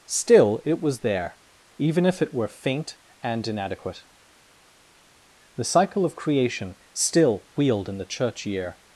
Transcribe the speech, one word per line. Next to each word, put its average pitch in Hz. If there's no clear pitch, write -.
Still 117
it 156
was 143
there, 92
even 160
if 185
it 151
were 117
faint -
and 117
inadequate. 98
The 123
cycle 190
of 156
creation 123
still 135
wheeled 110
in 98
the 95
Church -
year. 92